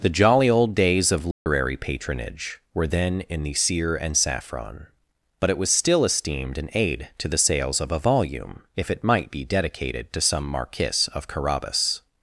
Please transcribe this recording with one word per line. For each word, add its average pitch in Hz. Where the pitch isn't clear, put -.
The 98
jolly 113
old 117
days 92
of 82
literary 67
patronage 76
were 82
then 90
in 80
the 73
sere 82
and 78
saffron, 62
but 101
it 95
was 92
still 165
esteemed 67
an 73
aid 80
to -
the 76
sales 67
of 71
a 80
volume 71
if 95
it -
might 107
be 69
dedicated 65
to 80
some 71
marquis 65
of -
Carabas. -